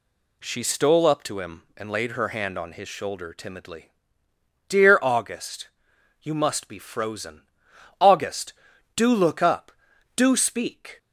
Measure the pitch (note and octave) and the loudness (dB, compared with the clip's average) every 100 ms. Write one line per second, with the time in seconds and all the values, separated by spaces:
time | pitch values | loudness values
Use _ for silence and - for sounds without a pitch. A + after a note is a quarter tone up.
0 | _ _ _ _ - B2 A2+ - C#3+ E3 | _ _ _ _ -10 -6 -6 0 4 4
1 | D#3+ C#3+ - G2+ F2 E2 _ - G#2 G#2 | 4 2 -4 -10 -10 -14 _ -16 -6 -4
2 | A#2+ A#2+ G#2+ A#2 G2 F2+ E2+ E2+ G2 - | -4 -4 -4 -4 -6 -6 -10 -12 -14 -8
3 | G2+ G2 E2+ E2 G#2 F#2 F2 D#2+ _ _ | -8 -8 -12 -14 -14 -14 -16 -18 _ _
4 | _ _ _ _ _ _ _ G3 G3 G3+ | _ _ _ _ _ _ _ 6 6 6
5 | C3 A#2+ G#2 F2 - - - _ _ _ | 4 0 -2 -12 -14 -16 -18 _ _ _
6 | _ _ D3 D#3 D3 - - G#2 - - | _ _ -8 -2 -2 -2 -10 -18 -12 -6
7 | A2 G#2+ E2 D#2 _ _ _ - - _ | -6 -6 -14 -18 _ _ _ -20 -20 _
8 | G3 F#3 - - - _ _ _ _ - | 6 6 0 -8 -12 _ _ _ _ 0
9 | A#3 A3+ E3+ D3+ F3 B2+ - _ _ _ | 2 4 2 2 0 0 -8 _ _ _
10 | _ - C4 B3+ - A#3 A#3+ - - - | _ 0 2 2 0 -4 -8 -10 -20 -20
11 | _ | _